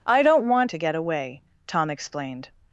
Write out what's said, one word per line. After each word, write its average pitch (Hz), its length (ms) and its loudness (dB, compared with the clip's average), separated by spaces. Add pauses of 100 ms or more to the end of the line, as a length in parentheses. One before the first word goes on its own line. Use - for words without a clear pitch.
"I 262 160 4
don't 285 260 4
want 247 220 2
to 170 100 -8
get 156 160 -2
away," 156 480 -4 (240)
Tom 156 240 0
explained. 135 600 -10 (220)